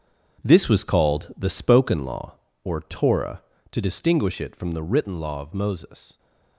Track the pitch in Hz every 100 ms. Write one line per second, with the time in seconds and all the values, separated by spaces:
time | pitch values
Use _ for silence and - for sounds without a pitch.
0 | _ _ _ _ 110 156 - 101 - 92
1 | 76 76 - - 95 - - 123 131 82
2 | 65 53 - _ _ _ 95 80 - -
3 | 139 92 50 57 _ _ _ - 95 -
4 | 165 170 98 - 71 - 90 82 80 123
5 | - 87 78 71 73 95 101 90 - -
6 | - - _ _ _